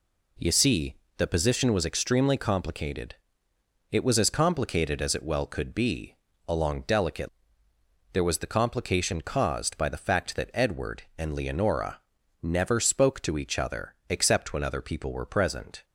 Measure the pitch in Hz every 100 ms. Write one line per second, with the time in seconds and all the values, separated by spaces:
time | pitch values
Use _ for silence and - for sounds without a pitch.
0 | _ _ _ - 87 - 139 98 69 -
1 | _ - 87 90 107 127 127 98 80 -
2 | - 123 139 135 - 95 85 - 76 69
3 | 60 - _ _ _ _ _ _ _ 107
4 | 127 113 101 - 165 160 120 87 76 73
5 | 71 - 73 76 71 - 67 101 120 69
6 | 50 _ _ _ - 82 76 71 - 107
7 | 85 - 69 _ _ _ _ _ _ _
8 | _ 95 87 82 - 110 120 123 - 92
9 | - 85 - 139 101 62 - - 73 67
10 | - 92 - - 65 - 123 71 57 57
11 | - - 80 73 67 71 104 71 50 -
12 | _ _ _ _ 82 87 92 117 - -
13 | 135 - - 76 69 - 65 57 - _
14 | _ 90 - 107 - 76 71 65 - 78
15 | 69 64 62 104 87 65 50 - _